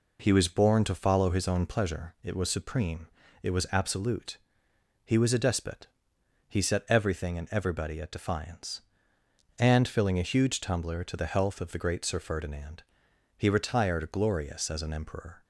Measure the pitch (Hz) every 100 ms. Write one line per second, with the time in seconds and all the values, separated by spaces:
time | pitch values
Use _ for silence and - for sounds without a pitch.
0 | _ _ 107 98 87 - 104 110 104 92
1 | 98 95 95 92 92 90 90 - 95 78
2 | 80 _ - 92 90 95 - 135 90 82
3 | 82 _ - _ - 90 - 95 - 92
4 | 113 107 - - _ _ _ _ _ _
5 | _ 113 117 120 131 - - - - _
6 | _ _ _ _ _ 101 - 101 - 113
7 | 101 90 90 85 82 107 92 82 78 78
8 | 78 - - 80 78 80 - - _ _
9 | _ _ _ _ _ - 120 123 127 -
10 | 98 90 87 131 131 - - 87 82 85
11 | 90 - 82 98 98 - 87 85 87 87
12 | - 87 - 80 76 73 73 80 _ _
13 | _ _ _ _ 104 104 - 123 98 85
14 | 78 95 107 87 73 82 - 80 80 78
15 | 78 80 85 -